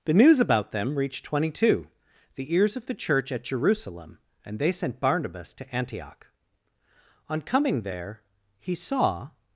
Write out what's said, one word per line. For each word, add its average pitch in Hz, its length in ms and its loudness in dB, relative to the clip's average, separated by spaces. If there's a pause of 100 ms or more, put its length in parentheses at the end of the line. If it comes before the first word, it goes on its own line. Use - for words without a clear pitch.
The 156 100 2
news 262 240 8
about 127 320 2
them 117 260 -2
reached 139 280 -4
twenty 156 420 0
two 131 200 2 (480)
the 139 180 -6
ears 202 220 2
of 240 120 -8
the 240 80 -4
Church 135 360 -2
at 127 120 -6
Jerusalem, 101 720 -2 (260)
and 107 140 -8
they 147 140 0
sent 147 300 -6
Barnabas 139 520 -2
to - 220 -14
Antioch. 113 500 -8 (1040)
On 156 120 -2
coming 247 420 0
there 92 380 -8 (380)
he - 140 -6
saw 143 560 -2 (260)